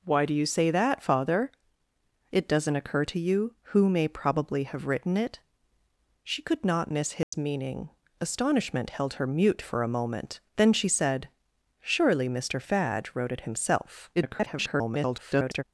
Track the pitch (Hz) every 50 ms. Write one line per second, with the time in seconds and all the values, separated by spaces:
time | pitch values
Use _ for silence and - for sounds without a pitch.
0 | _ 180 151 143 147 143 147 147 151 147 - 170 165 165 160 180 220 269 277 -
1 | - - 143 131 135 147 165 196 254 277 _ _ _ _ _ _ _ _ _ _
2 | _ _ _ _ _ _ - 190 - - 151 151 151 156 147 143 - - - 143
3 | 147 - - 175 170 180 190 202 214 233 _ _ _ - - 202 196 196 185 170
4 | 156 151 - - - - 143 156 147 - 143 139 139 - - 135 147 139 139 123
5 | - 180 180 202 233 269 - - _ _ _ _ _ _ _ _ _ _ _ _
6 | _ _ _ _ _ - - - - - 330 311 - 190 170 170 - - 151 147
7 | 147 - - - - _ - 160 147 147 143 139 131 131 131 - - 151 _ _
8 | _ _ _ _ 170 - - - 165 185 302 240 - - - 131 117 - - -
9 | 139 139 - - 139 131 139 156 190 214 - - - - - 120 117 117 120 120
10 | 120 117 117 - - - - - _ _ _ - 214 220 214 - - 185 - -
11 | 160 139 135 131 - - _ _ _ _ _ _ _ _ _ _ - - - -
12 | 339 269 175 135 127 127 123 123 123 - - 131 - - 202 196 175 120 104 107
13 | - - - 127 123 123 127 - - - 110 - - - 165 - - - - -
14 | - - _ 175 170 - - - 214 - - 139 - - - 143 127 113 113 143
15 | 147 127 123 - - - - 139 131 131 - - 139 _